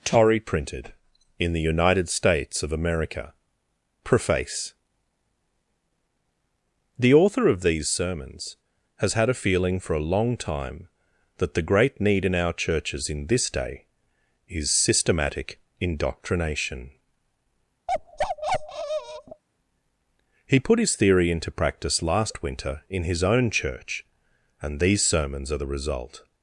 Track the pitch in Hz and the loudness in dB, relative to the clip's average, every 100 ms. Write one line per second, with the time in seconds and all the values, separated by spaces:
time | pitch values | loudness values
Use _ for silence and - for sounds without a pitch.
0 | - 120 110 110 - 85 71 64 - - | 4 6 6 4 0 -4 -4 -10 -14 -20
1 | _ _ _ _ 87 82 80 80 87 92 | _ _ _ _ -2 0 0 2 4 4
2 | 85 - 98 80 - - 76 78 85 82 | 0 0 2 2 -2 -8 -4 -2 -2 -2
3 | 78 - - _ _ _ _ _ _ _ | -4 -8 -14 _ _ _ _ _ _ _
4 | - 123 - 69 64 - - _ _ _ | 0 2 2 0 -2 -8 -10 _ _ _
5 | _ _ _ _ _ _ _ _ _ _ | _ _ _ _ _ _ _ _ _ _
6 | _ _ _ _ _ _ _ _ _ - | _ _ _ _ _ _ _ _ _ 2
7 | 123 147 202 - 208 95 90 80 73 - | 8 8 6 4 2 4 2 0 -2 -4
8 | 90 85 67 73 - - _ _ _ _ | -4 -6 -12 -14 -16 -16 _ _ _ _
9 | 98 110 113 127 101 90 92 92 - 80 | -2 2 0 0 0 2 0 -2 -2 -4
10 | 78 95 120 123 - 73 65 76 87 _ | 0 0 0 -2 -4 -6 -6 -12 -20 _
11 | _ _ _ - 87 - 80 101 135 - | _ _ _ -6 -4 -2 2 4 4 2
12 | 101 98 92 90 85 - - 80 - 71 | 2 2 2 0 -2 -4 -2 -2 -4 -8
13 | - 76 73 123 - 76 62 67 _ _ | -6 -6 -2 0 0 -6 -8 -12 _ _
14 | _ _ _ _ _ 82 73 - - - | _ _ _ _ _ -8 -2 0 2 2
15 | - 85 71 - - - _ _ 90 76 | 2 0 -2 -6 -12 -16 _ _ -4 -2
16 | 69 - - 90 80 73 - 65 64 _ | -4 -6 -6 -4 -2 -4 -6 -10 -16 _
17 | _ _ _ _ _ _ _ _ - 740 | _ _ _ _ _ _ _ _ -6 -6
18 | - 622 807 587 605 740 605 571 587 605 | -8 -6 -4 -4 -2 -4 -4 -10 -6 -6
19 | 480 622 - - _ _ _ _ _ _ | -8 -16 -18 -20 _ _ _ _ _ _
20 | _ _ _ _ _ 135 - 233 214 - | _ _ _ _ _ 2 4 2 2 4
21 | 101 92 85 82 80 - 76 - 78 - | 4 6 4 0 -4 -2 -2 -2 -4 -2
22 | 82 95 110 - 80 65 69 71 _ 95 | 0 0 -2 -6 -8 -6 -8 -8 _ -4
23 | 85 85 90 123 120 - 69 62 - - | -2 0 2 2 2 -2 -4 -8 -12 -12
24 | _ _ _ _ _ _ 73 71 90 101 | _ _ _ _ _ _ -8 0 2 2
25 | - 80 69 69 69 71 69 69 71 65 | 2 0 -2 -6 -6 -4 -4 -4 -4 -6
26 | 62 - _ _ | -8 -18 _ _